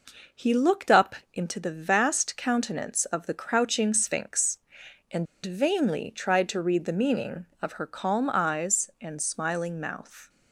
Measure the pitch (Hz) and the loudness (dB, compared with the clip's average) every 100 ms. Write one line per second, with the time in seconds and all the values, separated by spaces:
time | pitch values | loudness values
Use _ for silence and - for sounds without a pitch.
0 | - - - - 240 233 294 392 - 190 | -20 -20 -20 -4 2 4 4 2 6 6
1 | - - _ - 175 - 175 160 165 196 | 6 -6 _ -6 -6 -4 -6 -6 0 2
2 | 254 - - - 254 240 226 160 - - | 2 0 -4 -4 0 0 0 -6 -4 -4
3 | - 170 - - - 233 240 - 214 214 | -2 -4 -4 -8 -2 0 2 0 2 0
4 | - - - - - - _ - - - | 0 -4 -2 -2 -2 -2 _ -20 -20 -20
5 | _ 170 170 _ 190 185 285 381 247 156 | _ -4 -4 _ -10 0 2 4 2 0
6 | - - - 185 185 190 170 175 175 170 | -6 -6 2 2 2 0 2 2 0 0
7 | 269 233 123 180 180 _ 165 - 160 - | 2 0 -2 -8 -14 _ -8 -6 -10 -4
8 | 190 214 269 - 165 156 175 - - _ | 0 0 2 2 2 0 0 -2 -2 _
9 | 170 156 - - 160 175 170 170 151 - | -10 -6 -6 -2 -2 -2 -4 -4 -6 -8
10 | - - - _ _ | -14 -20 -20 _ _